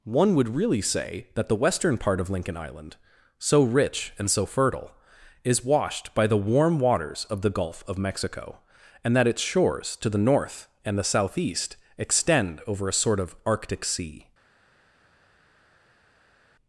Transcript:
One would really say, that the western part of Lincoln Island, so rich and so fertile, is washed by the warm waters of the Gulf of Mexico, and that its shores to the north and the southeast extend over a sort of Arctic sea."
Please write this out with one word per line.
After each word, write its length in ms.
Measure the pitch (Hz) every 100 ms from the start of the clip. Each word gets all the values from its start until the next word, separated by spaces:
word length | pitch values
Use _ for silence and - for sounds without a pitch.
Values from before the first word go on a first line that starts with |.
One 300 | 107 123 202
would 160 | 165 117
really 320 | 127 226 127
say, 460 | - 92 64 87 -
that 120 | - -
the 80 |
western 440 | 107 151 - 185 123
part 200 | - 92
of 100 | 90
Lincoln 280 | 95 90 82
Island, 400 | 76 71 78 - _ _ _ _
so 240 | - 147
rich 520 | 127 127 131 - - -
and 140 | 101
so 160 | - 95
fertile, 480 | - 131 82 - _ _ - - _
is 200 | 123 120
washed 520 | 120 143 95 - -
by 100 | -
the 160 | 110 107
warm 380 | 101 127 160 165
waters 460 | 123 104 76 73 -
of 120 | 104
the 100 | 104
Gulf 320 | 98 82 - -
of 120 | 95
Mexico, 600 | 98 - - - - - _ _ - -
and 120 | 123
that 120 | 123 120
its 140 | 110
shores 540 | - 185 135 69 - -
to 120 | 120
the 80 | 104
north 500 | 110 135 78 - - _
and 140 | 110 101
the 60 |
southeast 760 | - 113 98 - 151 82 - - _ -
extend 600 | - - - 156 95 78
over 220 | - 98 95
a 60 |
sort 260 | - 117 101
of 160 | 90 -
Arctic 400 | - 107 - 95
sea." 460 | - - 82 71 _ _ _ _ _ _ _ _ _ _ _ _ _ _ _ _ _ _ _ _ _ _ _ _